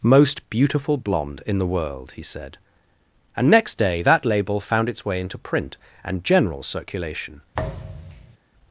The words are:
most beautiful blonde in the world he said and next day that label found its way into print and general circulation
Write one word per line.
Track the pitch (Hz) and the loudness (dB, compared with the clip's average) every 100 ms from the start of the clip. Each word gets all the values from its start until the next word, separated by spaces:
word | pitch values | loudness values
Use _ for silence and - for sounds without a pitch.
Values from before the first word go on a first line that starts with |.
most | 120 139 143 - _ | 8 6 6 2 _
beautiful | 110 139 147 143 147 | 0 2 2 -2 -2
blonde | 104 85 73 69 | 0 -2 -2 -8
in | - 101 | -2 0
the | 92 | 2
world | 90 76 67 65 | 0 -2 -6 -12
he | - | -12
said | 78 78 69 - _ _ _ _ _ _ _ - | -10 -10 -12 -16 _ _ _ _ _ _ _ 0
and | 127 | 4
next | 226 220 - | 4 2 0
day | 101 85 | 0 2
that | 95 160 | 4 4
label | 117 104 98 101 | 4 0 0 -4
found | - 113 113 | 0 0 0
its | 107 | -2
way | 104 92 | -4 -4
into | 92 - | -4 -10
print | - 156 69 - - - | -4 -4 -4 -12 -20 -14
and | - 92 | -6 -6
general | - 185 101 71 | 2 2 2 -2
circulation | - 90 76 95 82 76 - 73 _ - - - - - - - - - _ _ _ | -6 -8 -6 -8 -6 -8 -12 -16 _ -8 -6 -8 -12 -14 -16 -20 -20 -20 _ _ _